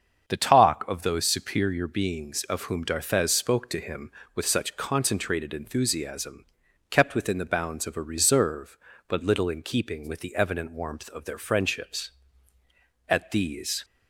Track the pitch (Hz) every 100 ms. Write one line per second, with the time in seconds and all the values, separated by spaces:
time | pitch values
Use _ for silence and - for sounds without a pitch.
0 | _ _ _ 92 - 135 95 76 - 90
1 | 92 85 - 92 - 98 98 87 87 101
2 | 95 82 73 73 - 92 - 87 82 80
3 | - 101 85 - - 123 - 80 - 73
4 | 73 - - - - 85 - - - 135
5 | 131 98 - 85 76 76 73 127 123 80
6 | 71 69 - 69 _ _ _ _ _ -
7 | 139 117 104 90 87 90 82 78 85 82
8 | 76 80 - 139 87 76 71 - - -
9 | _ 90 90 104 90 80 - 127 - 80
10 | 76 80 90 87 98 85 82 82 80 78
11 | - - - 71 - 107 95 - - -
12 | - _ _ _ _ _ _ _ _ _
13 | - 92 - 104 85 71 - - - _